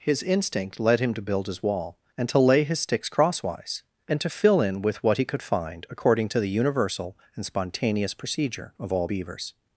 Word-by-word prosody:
His 150 Hz, -2 st, +1 dB
instinct 185 Hz, -, -1 dB
led 115 Hz, +1 st, +5 dB
him 125 Hz, -2 st, +1 dB
to 110 Hz, -, -7 dB
build 100 Hz, -1 st, -2 dB
his 95 Hz, -2 st, -7 dB
wall, 105 Hz, -1 st, -3 dB, 0.2 s
and 120 Hz, -, -1 dB
to 135 Hz, -, +4 dB
lay 130 Hz, +3 st, +7 dB
his 160 Hz, +1 st, -2 dB
sticks 120 Hz, -4 st, -1 dB
crosswise, 150 Hz, +1 st, 0 dB, 0.2 s
and 150 Hz, -, 0 dB
to 170 Hz, +3 st, -2 dB
fill 210 Hz, -3 st, +5 dB
in 95 Hz, -5 st, 0 dB
with 105 Hz, 0 st, -2 dB
what 110 Hz, +1 st, +3 dB
he 130 Hz, -, +3 dB
could 140 Hz, -, -5 dB
find, 85 Hz, -2 st, -4 dB
according 115 Hz, -1 st, +2 dB
to 120 Hz, -, 0 dB
the 100 Hz, -3 st, -1 dB
universal 100 Hz, -5 st, 0 dB, 0.2 s
and -, -, -7 dB
spontaneous 100 Hz, +2 st, -2 dB
procedure 145 Hz, -7 st, -4 dB
of -, -, -8 dB
all 90 Hz, -2 st, 0 dB
beavers. 90 Hz, 0 st, -6 dB
115 Hz, 205 wpm, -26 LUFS, 95-140 Hz, 0.2 s, lay